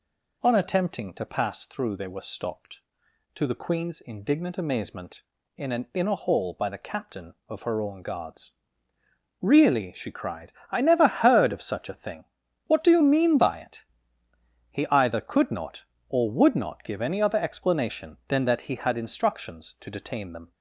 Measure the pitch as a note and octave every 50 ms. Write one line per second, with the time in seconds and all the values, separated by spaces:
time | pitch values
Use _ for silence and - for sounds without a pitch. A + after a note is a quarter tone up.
0 | _ _ _ _ _ _ _ _ - A#3+ A#3+ G#3 F3 - - F#3+ F#3 F3 - -
1 | G#2+ F#2+ - - A2 _ - - A#2+ G#2+ F#2+ - - _ - - C3 A2+ G2+ F#2
2 | G2 F#2 F#2 G2 - - - - - F2+ D#2+ _ _ _ - _ _ _ _ _
3 | _ _ _ _ _ _ _ - D#3 B2+ A#2 _ - - E3+ E3 E3+ E3+ D#3+ -
4 | - - A2 G#2 G#2 D3 D3 D#3+ F3 F3+ F3 - E3+ D3+ C3+ A2+ G2+ - - G2
5 | F2 F2 - - _ _ _ _ _ _ _ - D3 C3 B2 A#2+ A#2+ _ _ F#3
6 | F3 G#3 G3+ - - - E3 A2+ F#2+ F2+ E2+ _ - G2+ G2+ F#2+ - - - G#2+
7 | - _ - F#2+ E2+ E2+ - _ _ _ A2 G2 - A#2+ A2+ A2 G#2+ G2+ G2 F#2+
8 | F2+ - G2 F2 E2 D#2+ _ - - - _ _ _ _ _ _ _ _ _ _
9 | _ _ _ _ _ _ _ _ - F#3+ C#4+ D#4 D#4 G#3+ C3 A2+ F#2+ F2+ F2 -
10 | - G#2+ - - - F#2+ E2+ E2 E2 - _ - - _ - G#3+ C4 D#4+ E4+ E4
11 | E4 A3 - - - A#3+ C4 G#3+ D#3 B2 - - - - A2 - - - F#2 _
12 | - - E2+ D#2+ - _ _ _ _ _ _ _ _ _ D#4 D#4+ - E4+ E4 E4+
13 | D4 C#4 D4 D#4+ E4 E4+ D#4 B3+ C3 F2 E2 D#2+ - - - - _ _ _ _
14 | _ _ _ _ _ _ _ _ _ _ _ _ _ _ _ - C#3+ - C#3+ C#3
15 | C3 A#2+ A2 A2 - - - C4+ D4+ - A2+ F2+ D#2+ D2 - - _ _ _ _
16 | _ _ - B2 A#2+ G#2+ A2 C#3+ B3 D4+ A#3+ D3+ G2 D#2+ - _ - - G#2 F#2+
17 | A2+ C3+ F3+ G3+ G#3 G#3 - - E3 - - - - F#3 F3 D#3 B2 G#2+ - -
18 | - D#2+ D2+ _ _ _ C#3 C3+ C3 B2 A#2+ - - - C3 - - B2+ A#2 A#2
19 | A2+ A2 - - - G#3+ - - - - E2+ E2 - - - _ - A#2+ G2+ G2+
20 | _ - B2+ A2 G2+ F2+ E2 E2 E2+ E2+ _ _